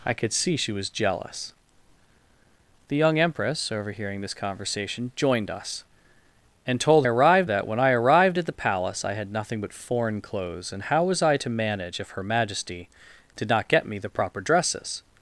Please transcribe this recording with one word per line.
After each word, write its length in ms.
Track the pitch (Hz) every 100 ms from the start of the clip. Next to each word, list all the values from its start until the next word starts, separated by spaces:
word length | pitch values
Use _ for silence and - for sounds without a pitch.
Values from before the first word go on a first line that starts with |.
I 80 | -
could 200 | 120 113
see 240 | - - 156
she 140 | -
was 180 | 101 98
jealous. 640 | - 104 90 - - - _ _ _ _ _ _ _ _ _ _ _ _ _ _
The 60 |
young 240 | 143 160 156
Empress, 520 | 170 156 107 156 -
overhearing 500 | 107 104 101 101 98
this 120 | 98
conversation, 800 | - 101 98 98 104 98 - 123
joined 340 | - 139 120 95
us 340 | 95 - - - _ _ _ _ _ _ _ -
and 120 | 123
told 280 | - 156
arrived 460 | 127 117 151 185
that 240 | 180 101 -
when 120 | 110
I 120 | 131
arrived 460 | 123 120 160 185 180
at 80 | 165
the 60 |
Palace 520 | - 117 95 92 101
I 100 | 98
had 180 | 101 101
nothing 280 | 107 104 113
but 120 | 101
foreign 500 | - - 120 113 107
clothes 500 | - 104 90 85 -
and 120 | 98
how 200 | - 151
was 180 | 180 180
I 160 | 160 143
to 120 | 127
manage 500 | 113 110 101 90 -
if 100 | 98
Her 140 | -
Majesty 680 | 98 117 110 98 - 87 85 _ - - _ -
did 140 | 110
not 200 | 110 -
get 180 | - -
me 100 | 104
the 120 | 101
proper 300 | - 95 104
dresses. 600 | 95 170 - - - - _ _